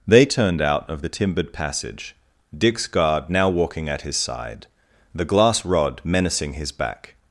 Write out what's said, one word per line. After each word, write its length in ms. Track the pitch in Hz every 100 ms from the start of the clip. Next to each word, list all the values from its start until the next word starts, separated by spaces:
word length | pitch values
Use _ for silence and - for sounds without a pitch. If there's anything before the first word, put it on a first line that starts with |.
| -
They 180 | 110
turned 360 | 143 - 101 85
out 280 | 73 73 -
of 140 | 78
the 80 | 78
timbered 460 | - 98 85 76
passage, 600 | - 76 - 58 - - _ _ _ _ 76
Dick's 300 | 110 117 -
guard 420 | 92 80 76 76
now 200 | 92 95
walking 400 | 87 82 80 78
at 140 | 73
his 140 | 73 -
side, 500 | - - 58 - - _ _ _ _
the 100 | -
glass 400 | 82 98 113 113
rod 360 | 90 87 71 64
menacing 480 | 82 92 87 - 73
his 180 | 71 73
back. 460 | - 62 50 - _ _